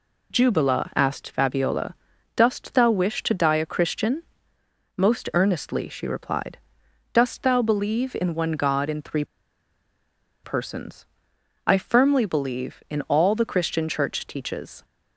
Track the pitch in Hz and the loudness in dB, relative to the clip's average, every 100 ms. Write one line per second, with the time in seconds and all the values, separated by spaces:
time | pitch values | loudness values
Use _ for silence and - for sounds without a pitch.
0 | _ _ _ - 254 175 139 127 - - | _ _ _ 2 2 4 2 0 -2 0
1 | 139 - - - 135 135 131 - - - | 0 0 -8 -2 0 0 -2 -2 -4 -10
2 | _ _ _ - 240 - - - 240 202 | _ _ _ 2 2 2 -2 2 4 4
3 | 185 - - 196 160 156 160 - 170 - | 0 -2 -4 2 2 2 -2 -2 -2 0
4 | 220 302 - _ _ _ _ _ _ - | -2 -2 -8 _ _ _ _ _ _ 2
5 | 196 233 - 175 196 175 - 127 - - | 2 2 0 2 2 0 -4 -6 -6 -8
6 | 131 131 - 78 - - _ _ _ _ | -6 -6 -4 -4 -4 -14 _ _ _ _
7 | _ 233 247 - 262 247 226 208 208 226 | _ 2 2 0 0 0 0 0 -2 -2
8 | 254 - 180 160 160 151 143 139 143 151 | -4 -2 -4 -2 -2 0 0 0 -2 -6
9 | - 151 - _ _ _ _ _ _ _ | -4 -4 -4 _ _ _ _ _ _ _
10 | _ _ _ _ - 135 - 90 - - | _ _ _ _ -6 -6 -4 -10 -12 -16
11 | _ _ _ _ _ _ - 196 - 240 | _ _ _ _ _ _ 2 2 4 4
12 | 277 277 208 147 135 123 127 - - 147 | 4 2 2 0 -2 -4 -6 -10 -6 -6
13 | - 147 180 214 226 185 170 165 160 - | 0 2 2 2 0 0 0 -2 -2 -2
14 | 143 - - 143 - 82 73 - _ _ | -4 -4 -10 -10 -6 -8 -10 -16 _ _
15 | _ | _